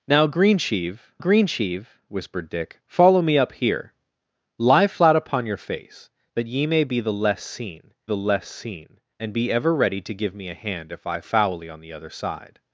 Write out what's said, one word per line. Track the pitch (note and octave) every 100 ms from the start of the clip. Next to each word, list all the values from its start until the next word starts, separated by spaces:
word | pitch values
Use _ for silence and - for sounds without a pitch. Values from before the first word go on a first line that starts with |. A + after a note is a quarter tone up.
| -
"Now, | D3 D#3
Greensheve | D#3 G3+ G3+ - G2 E2+ G#2 _ _
Greensheve," | F3 G#3+ G#3 - G2 F2 A2 _ _
whispered | G2+ - F#2 E2
Dick, | E2+ D#2+ - _
"follow | - F3+ F#3+
me | E3 D3
up | B2+
here; | - A#2 D#2+ - _ _ _ _ _ _ -
lie | A#2 D3 G3+
flat | - E3
upon | D#3 - C3
your | A#2 G2+
face, | - E2 - - - _ _
that | - A#2
ye | C3 D3+
may | D#3+
be | C#3 A#2+
the | A2
less | G#2 G#2 G2+
seen | - - A2 D#2+ _ _
the | - G2+
less | G2+ G2 -
seen; | - A#2+ F2 D2+ G2+ _ _
and | A2
be | G#2 A#2
ever | A#2 D3+
ready | D#3+ G#2+ G2
to | F#2
give | G2+ G#2
me | G2+ F#2
a |
hand | F2 G#2+ F2+ D#2+
if | E2+ F2
I | E2+
foully | - A2+ G#2 F2 E2
on | D#2
the | D#2+
other | D#2 D#2
side." | - G2 D#2+ F2 _ _